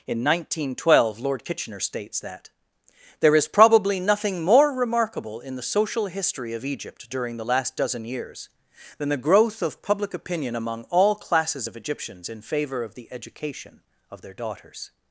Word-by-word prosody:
In 115 0 -3
nineteen 155 -2 0
twelve 115 -10 +4
Lord 135 -1 -3
Kitchener - - -6
states - - -4
that - - -12 0.7
"There 155 0 +6
is 155 - +4
probably 210 -3 +7
nothing 205 -2 0
more 265 - +7
remarkable 230 - -2
in 130 0 -9
the 125 - -5
social 215 +1 0
history 165 -11 -3
of 115 +1 -7
Egypt 135 -3 -8
during 125 -2 -4
the 115 -1 -8
last 125 +2 0
dozen 120 -3 -2
years 125 +2 -8 0.5
than 145 -1 -4
the 145 -2 -2
growth 215 +6 +4
of - - -3
public 205 -1 -2
opinion 160 -8 -5
among 115 0 -5
all 200 +4 +3
classes 160 - 0
of - - -7
Egyptians 105 -8 -7
in 110 -2 -11
favor 135 -2 -3
of 110 - -9
the 120 -2 -16
education 130 +4 -10 0.3
of - - -14
their - - -15
daughters. - - -9
150 Hz, 170 wpm, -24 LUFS, 120-200 Hz, 0.7 s, probably